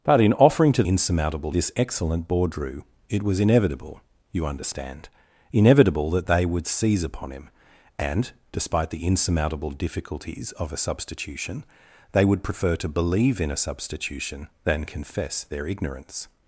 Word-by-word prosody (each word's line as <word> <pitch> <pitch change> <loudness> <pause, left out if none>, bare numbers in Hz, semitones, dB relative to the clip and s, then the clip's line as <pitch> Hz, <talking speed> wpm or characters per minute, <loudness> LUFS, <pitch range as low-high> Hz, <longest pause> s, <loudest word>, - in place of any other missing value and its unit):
But, - - +6
in 110 +1 +6
offering 150 +3 +7
to - - +3
insurmountable 80 -4 0
this 85 -1 0
excellent 85 -9 -1
Baudru, 80 -6 -2 0.3
it 100 -1 -2
was 100 -2 0
inevitable, 105 - +2 0.3
you 80 -3 -3
understand, 65 -2 -7 0.4
inevitable 105 - +7
that 90 0 -1
they 85 0 +3
would 85 -1 -2
seize 105 -4 +1
upon 80 - -8
him, 65 0 -15 0.5
and, - - -2 0.2
despite 80 -1 -2
the 80 +1 -7
insurmountable 80 -4 0
difficulties 70 - -7
of - - -7
a - - -8
substitution, - - -5 0.5
they 95 0 +5
would 100 0 +2
prefer 85 -3 -1
to - - -5
believe 90 - +1
in 80 -3 -1
a 70 - -5
substitution 75 +3 -5 0.2
than 75 0 0
confess - - -6
their 75 0 -8
ignorance." 80 -9 -7
85 Hz, 145 wpm, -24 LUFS, 75-100 Hz, 0.5 s, offering